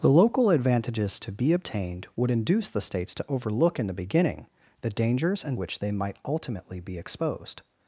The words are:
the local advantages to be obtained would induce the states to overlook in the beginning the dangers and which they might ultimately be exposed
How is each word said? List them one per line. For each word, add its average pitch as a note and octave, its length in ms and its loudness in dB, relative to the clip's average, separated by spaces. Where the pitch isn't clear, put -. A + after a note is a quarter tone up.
the C#3+ 80 6
local A3 400 6
advantages A#2+ 680 2
to - 120 -8
be A#2+ 220 2
obtained G2 640 -4
would B2 160 2
induce D3 380 2
the G#2+ 100 -2
states - 360 -4
to - 120 -6
overlook B2 500 0
in G#2+ 100 -2
the F#2 120 -4
beginning F#2+ 460 0
the A2 100 -2
dangers B2+ 540 0
and B2+ 140 -4
which F#2 260 -4
they G#2 120 -2
might G2 340 -2
ultimately A#2 520 -6
be F2+ 200 -8
exposed - 640 -6